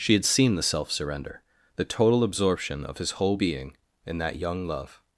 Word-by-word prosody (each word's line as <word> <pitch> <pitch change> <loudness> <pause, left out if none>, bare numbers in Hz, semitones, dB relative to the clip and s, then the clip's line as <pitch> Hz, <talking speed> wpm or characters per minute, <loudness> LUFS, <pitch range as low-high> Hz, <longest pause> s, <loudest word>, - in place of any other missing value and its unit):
She 115 - +4
had 100 -2 +4
seen 130 -6 +6
the 80 - -3
self - - 0
surrender, 70 -2 -5 0.3
the - - -2
total 115 +2 +4
absorption 95 -9 -1
of - - -11
his - - -2
whole 100 +1 +2
being, 85 -10 -3 0.3
in 85 0 -6
that 80 0 -4
young 90 +1 -4
love. 80 -3 -8
90 Hz, 195 wpm, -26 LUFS, 80-100 Hz, 0.3 s, seen